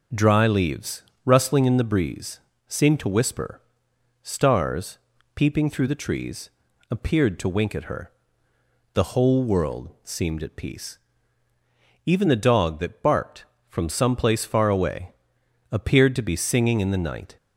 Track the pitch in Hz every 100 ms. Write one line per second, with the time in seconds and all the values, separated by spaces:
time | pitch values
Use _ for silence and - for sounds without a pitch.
0 | _ 104 107 104 113 101 85 62 - -
1 | _ _ 123 131 - 143 127 127 117 101
2 | 73 52 - - _ _ _ - 147 151
3 | 107 98 127 - 65 - _ _ _ _
4 | _ _ - - 139 110 67 71 - -
5 | _ _ _ - 147 151 151 - 127 147
6 | - 71 62 - - _ _ _ _ 113
7 | - 160 127 85 95 95 107 73 - -
8 | - _ _ _ _ _ _ _ _ -
9 | 92 127 127 131 127 95 73 62 73 _
10 | - - 85 80 78 - - - - -
11 | _ _ _ _ _ _ _ _ _ _
12 | - 190 190 120 123 117 85 78 87 -
13 | 147 131 - - - _ _ - 82 -
14 | 123 123 113 110 - 113 107 98 85 50
15 | 90 _ _ _ _ _ _ 104 - 139
16 | 135 131 101 82 - 127 117 113 95 95
17 | 82 57 87 - _